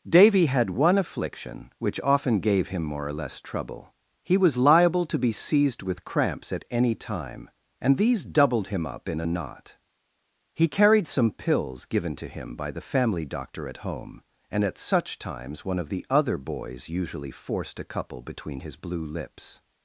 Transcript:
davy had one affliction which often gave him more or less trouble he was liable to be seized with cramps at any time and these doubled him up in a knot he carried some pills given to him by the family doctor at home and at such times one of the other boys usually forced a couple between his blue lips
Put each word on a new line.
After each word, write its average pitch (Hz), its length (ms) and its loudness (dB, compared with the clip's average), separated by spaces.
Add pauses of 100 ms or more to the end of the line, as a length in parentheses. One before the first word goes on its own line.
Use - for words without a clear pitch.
davy 185 400 8
had 123 240 2
one 160 280 4
affliction 62 800 -6
which 110 220 -2
often 135 380 2
gave 98 300 2
him 90 140 -4
more 73 220 -4
or 73 80 -6
less 76 280 -8
trouble 62 520 -8 (300)
he 180 140 2
was 175 200 4
liable 165 480 6
to 147 140 -2
be 117 140 2
seized 143 500 0
with 92 220 -4
cramps 95 480 0
at 87 180 -4
any 117 240 2
time 64 560 -8 (300)
and 135 160 4
these 214 260 2
doubled 117 460 2
him 85 180 -2
up 60 220 -8
in 80 100 -2
a 85 80 -2
knot 82 520 -4 (760)
he 160 140 2
carried 208 400 4
some 117 240 2
pills 73 540 -2
given 82 320 -2
to 78 100 -8
him 65 280 -10
by 73 140 -6
the 73 120 -8
family 110 440 0
doctor 71 420 -8
at 67 100 -10
home 57 440 -8 (300)
and 104 120 0
at 95 140 -2
such - 400 -2
times 65 480 -10
one 92 140 -2
of 78 100 -6
the 92 220 -4
other 131 260 2
boys 67 520 -8
usually 82 420 -4
forced - 480 -6
a 82 60 -8
couple - 360 -8
between 73 380 -8
his 73 180 -10
blue 85 300 -6
lips - 560 -10 (240)